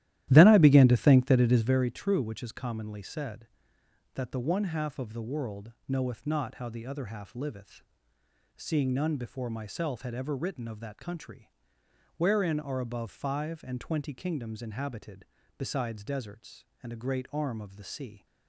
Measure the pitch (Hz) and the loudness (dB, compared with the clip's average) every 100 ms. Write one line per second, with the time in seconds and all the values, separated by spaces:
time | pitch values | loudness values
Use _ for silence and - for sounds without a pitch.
0 | _ _ - 127 196 214 151 139 127 120 | _ _ 8 10 10 10 10 10 8 6
1 | - 131 - 127 120 120 110 131 127 - | 8 6 6 4 6 4 2 0 -2 -4
2 | - 190 110 113 113 - 127 110 107 104 | -2 -2 -2 -8 -12 -10 -8 -8 -8 -10
3 | - - 135 107 113 _ _ _ _ _ | -10 -10 -10 -10 -18 _ _ _ _ _
4 | _ - 123 127 127 190 196 160 151 - | _ -10 -6 -4 -2 0 -2 -2 -4 -6
5 | 113 113 110 151 123 101 107 _ - 131 | -8 -8 -6 -6 -6 -8 -14 _ -4 -2
6 | 127 117 147 156 117 - 120 113 117 139 | -2 -4 -4 -4 -4 -8 -8 -8 -8 -8
7 | 104 107 101 120 147 101 95 - _ _ | -8 -10 -10 -8 -8 -8 -18 -20 _ _
8 | _ _ _ _ _ _ - 156 131 127 | _ _ _ _ _ _ -4 0 0 0
9 | 156 143 120 - 123 113 107 - 165 123 | -2 -2 -6 -6 -6 -6 -8 -6 -6 -4
10 | 127 117 135 135 175 156 117 107 110 - | -6 -6 -6 -4 -6 -6 -10 -8 -12 -12
11 | - 175 - - - _ _ _ _ _ | -10 -10 -12 -18 -20 _ _ _ _ _
12 | _ _ 175 214 180 151 139 131 123 120 | _ _ 0 2 0 -2 -4 -6 -4 -6
13 | 117 - 139 143 151 160 - 123 - 156 | -8 -6 -4 -4 -6 -8 -8 -8 -4 -4
14 | 143 127 185 156 113 107 117 107 139 123 | -4 -8 -6 -6 -6 -8 -8 -6 -8 -8
15 | - 95 - _ _ _ 135 139 120 107 | -14 -18 -20 _ _ _ -6 -4 -4 -6
16 | 104 139 107 98 - - _ _ 123 113 | -6 -6 -8 -16 -20 -20 _ _ -12 -6
17 | 127 131 127 151 143 113 101 98 101 - | -4 -4 -4 -4 -4 -4 -10 -12 -14 -12
18 | 123 101 _ _ | -12 -14 _ _